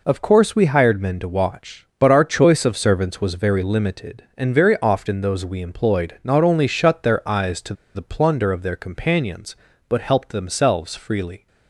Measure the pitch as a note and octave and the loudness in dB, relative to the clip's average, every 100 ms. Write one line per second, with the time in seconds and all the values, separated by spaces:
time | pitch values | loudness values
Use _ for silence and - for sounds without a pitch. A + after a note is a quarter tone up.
0 | - C3+ - G#3+ G#3 A3 F3 C#3+ B2 G#2 | -2 -4 4 4 4 2 2 4 4 2
1 | F#2+ F2+ F2+ F#2+ F#2 - - - _ _ | -4 -4 -4 -2 -2 -4 -20 -20 _ _
2 | C3+ C#3 D3+ - E3+ D#3+ B2+ - A2 F#2 | 4 4 2 4 4 4 0 0 2 2
3 | F#2 - G2 F2+ G#2 G2 F#2 A2 G2+ - | 0 -4 -6 -2 0 0 0 -2 -2 -6
4 | - - _ - C3 B2+ F#3+ A3 A2+ F#2+ | -16 -18 _ -6 -2 2 2 2 0 0
5 | - G2 G2 F#2+ F2+ F#2 F2+ - A#2 F#2+ | -2 -2 -2 -4 -6 -8 -10 -2 0 0
6 | E2+ - B2+ C#3+ F3 E3 C3+ - E3 - | -2 -8 -2 2 2 2 0 2 0 2
7 | A#2 A2+ - G#2 F#2+ E2+ - G#2 _ G2 | 0 0 -2 -4 -4 -6 -10 -14 _ -14
8 | - - D#3 C#3+ G2+ F#2 F#2 F2 F#2+ F2+ | -14 -2 0 0 -2 -2 -6 -8 -10 -6
9 | D#3+ E3+ A#2 F2 A2 - _ _ _ A#2+ | -2 -2 -2 -8 -16 -20 _ _ _ -4
10 | - C3+ - G#2+ F#2 - C#3 F2+ E2+ - | 0 -2 0 -10 -8 -2 0 0 -6 -16
11 | - G#2 F2 F#2 _ _ | -6 -6 -6 -12 _ _